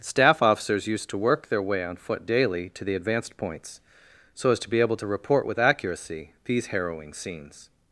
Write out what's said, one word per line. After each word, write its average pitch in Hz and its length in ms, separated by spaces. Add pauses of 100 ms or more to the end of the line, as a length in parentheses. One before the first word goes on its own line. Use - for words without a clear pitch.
Staff 139 380
officers 107 460
used 107 220
to 107 80
work 113 300
their 107 140
way 95 220
on 87 120
foot - 320
daily 92 460
to - 140
the 98 100
advanced 110 420
points, - 440 (520)
so - 180
as 113 100
to - 80
be 113 100
able 117 180
to 110 100
report 101 380
with 107 140
accuracy 90 720 (140)
these 120 220
harrowing 82 460
scenes. 76 560 (220)